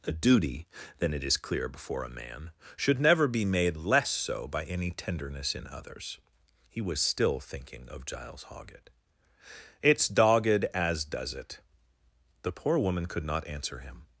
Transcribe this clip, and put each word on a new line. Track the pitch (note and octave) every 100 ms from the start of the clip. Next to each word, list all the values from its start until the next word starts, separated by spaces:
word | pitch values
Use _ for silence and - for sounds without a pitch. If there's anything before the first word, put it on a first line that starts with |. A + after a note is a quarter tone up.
A | -
duty, | D#2 A#2+ B2 D2+ B1+ - - - -
then | E2
it | D2
is | C2+ -
clear | - D2+ B1+
before | C2 - C2+
a | B1
man, | A#1+ A#1 A1+ D#2+ _ -
should | - - C3
never | D3+ E3+ C#3+
be | A#2
made | G2 F#2 F2 D#2
less | E2 C3+ -
so | - - A1 C2
by | D2+
any | - F2+ F2
tenderness | - - E2 C#2 C#2 C#2
in | - C#2
others." | C2+ - - - - _ _ _ _ _
He | A#2
was | G2 D2+
still | - - G#2 C2
thinking | - C2 B1+ A#1 B1
of | C2+
Giles | C2 B1 A#1+ -
Hoggett. | - - - - - _ _ _ _ _ - - - _
"It's | C#3+ D3+ -
dogged | A2 A2 A2+ A2 G#2 -
as | F#2 E2+ D#2+
does | D2 B1 B1+
it." | C2 - - _ _ _ _ _ _ _ _
The | F2+
poor | - C#3 E3
woman | F#2+ F2+
could | E2 -
not | D#2 D#2
answer | - D2 - C2
him. | C2 B1+ - _